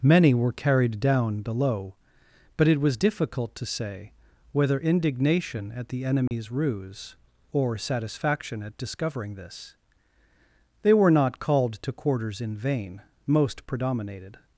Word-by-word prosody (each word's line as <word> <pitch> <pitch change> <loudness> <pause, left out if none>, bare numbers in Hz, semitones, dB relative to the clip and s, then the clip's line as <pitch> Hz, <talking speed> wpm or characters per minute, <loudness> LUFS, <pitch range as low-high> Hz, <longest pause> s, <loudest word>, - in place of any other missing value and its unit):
Many 155 +1 +8
were 120 0 +2
carried 125 -4 +2
down 120 -5 +1
below, 115 -4 -2 0.6
but 155 - +5
it 160 -3 +5
was 145 -4 +2
difficult 150 - -1
to 125 - -7
say 105 -1 -7 0.4
whether 140 -1 +2
indignation 155 - 0
at 125 -1 -9
the 130 0 -6
enemy's 125 -4 -1
ruse, 115 -9 -4 0.4
or 125 -5 0
satisfaction 120 +2 -3
at 105 +1 -13
discovering 125 -5 -6
this 95 -3 -14 1.1
they 210 - +6
were 200 -5 +7
not 135 -6 +4
called 135 -6 +1
to 135 - -5
quarters 115 -6 -3
in 110 -2 -5
vain, 105 -5 -4 0.3
most 145 -2 +1
predominated. 110 -7 -5
125 Hz, 130 wpm, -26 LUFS, 110-145 Hz, 1.1 s, Many